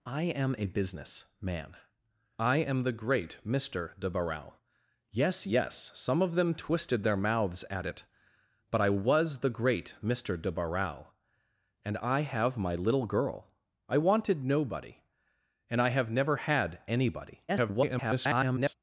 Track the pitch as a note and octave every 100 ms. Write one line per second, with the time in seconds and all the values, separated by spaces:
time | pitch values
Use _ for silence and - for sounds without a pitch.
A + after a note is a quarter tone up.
0 | - C#3 E3+ C3+ C3 C3 G2+ G2+ F#2 D#2
1 | C2+ - - _ F#2 E2+ C#2+ - _ _
2 | _ _ _ - A#2 C#3+ D#3+ C3 B2+ A2+
3 | A2 C3 E2 - G#2 C3+ - F2+ E2 -
4 | F#2+ F2+ E2+ D#2 - - _ _ _ _
5 | _ A2 D#3+ F3+ G2 A#2 D2+ - - -
6 | - D3 F#3 E3 E3+ E3 - E3 - A#2
7 | G#2+ G2 G#2 A2+ G2+ F2+ - F#2+ F2 -
8 | - _ _ _ _ _ _ A2 G2+ G2+
9 | G#2 D3+ E3 C3+ C3+ A2+ B2 G#2 - -
10 | G#2 B2 - F2 F#2 F2 E2+ F2+ F#2 C#2
11 | - _ _ _ _ _ _ _ G#2 G#2
12 | A#2+ C3+ D3 B2+ A#2+ B2 F#2 F2 G2 C3+
13 | A2+ G#2 C3 G#1 - _ _ _ - C3
14 | E3 G#3+ G#3+ E3 C3 C#3+ C3+ D#2 A#1 -
15 | _ _ _ _ _ _ _ A#2+ A#2+ C3
16 | A2+ A#2 C#3+ C#3+ - C#3+ F2+ F2 - A#2
17 | B2+ D2 - - - G3 A2+ G2+ C#3 B2+
18 | A#2+ B2+ C#3 B2 C3 B2+ C#3 -